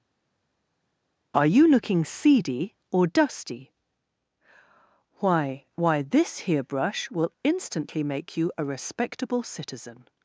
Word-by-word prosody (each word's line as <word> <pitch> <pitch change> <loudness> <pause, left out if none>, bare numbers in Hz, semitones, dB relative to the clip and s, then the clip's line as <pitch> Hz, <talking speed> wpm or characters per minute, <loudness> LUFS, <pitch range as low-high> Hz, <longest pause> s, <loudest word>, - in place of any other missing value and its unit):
Are 145 +2 +5
you 295 +7 +8
looking 210 - +3
seedy 200 - +2 0.2
or 180 -1 +3
dusty? 160 - -1 1.4
why 150 -8 0
why, 165 -3 +2
this 270 - 0
here 150 -6 +1
brush 135 - -3
will 165 0 -2
instantly 190 - -2
make 145 +2 -6
you 165 +2 -1
a 160 - -3
respectable 240 - -4
citizen. 125 - -12
165 Hz, 105 wpm, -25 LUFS, 140-230 Hz, 1.4 s, you